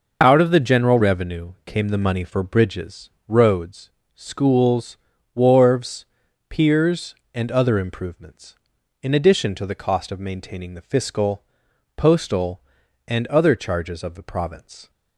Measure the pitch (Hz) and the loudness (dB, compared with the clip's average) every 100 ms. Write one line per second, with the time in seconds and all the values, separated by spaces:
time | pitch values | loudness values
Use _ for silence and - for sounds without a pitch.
0 | _ _ 123 147 170 170 123 127 123 123 | _ _ 4 6 4 2 2 2 4 4
1 | 101 92 87 85 85 90 - 110 104 104 | 2 0 -4 -8 -12 -18 -8 -4 -2 -2
2 | 95 92 90 101 92 113 110 95 85 - | -2 -2 -4 -6 0 2 2 -2 -12 -16
3 | - _ - 117 113 92 85 - - _ | -20 _ -2 4 4 2 -6 -16 -20 _
4 | _ _ - - 139 127 123 120 - - | _ _ -18 -2 2 4 2 0 -4 -20
5 | _ _ _ 120 123 131 123 127 123 - | _ _ _ 0 4 6 4 2 -6 -16
6 | _ _ _ _ _ - 151 151 165 175 | _ _ _ _ _ -2 0 2 0 -4
7 | - _ _ 120 113 127 127 104 92 - | -12 _ _ -8 -4 -2 0 0 -4 -8
8 | 92 85 - _ - _ _ _ _ _ | -12 -12 -20 _ -20 _ _ _ _ _
9 | 131 147 165 196 107 92 98 101 - 92 | -2 2 2 2 -2 -6 -8 -6 -4 -4
10 | - 95 98 92 - 92 90 87 _ 135 | -4 -10 -8 -10 -12 -14 -12 -16 _ -4
11 | - - 101 101 _ _ _ _ _ - | -4 -4 -2 -4 _ _ _ _ _ 0
12 | 151 165 - 95 90 92 _ _ _ _ | 2 2 0 -4 -4 -8 _ _ _ _
13 | _ 117 120 147 165 120 - 87 82 85 | _ -6 0 2 2 0 -2 -6 -6 -10
14 | 90 85 - 92 90 - _ - - _ | -10 -12 -8 -6 -6 -8 _ -20 -20 _
15 | _ | _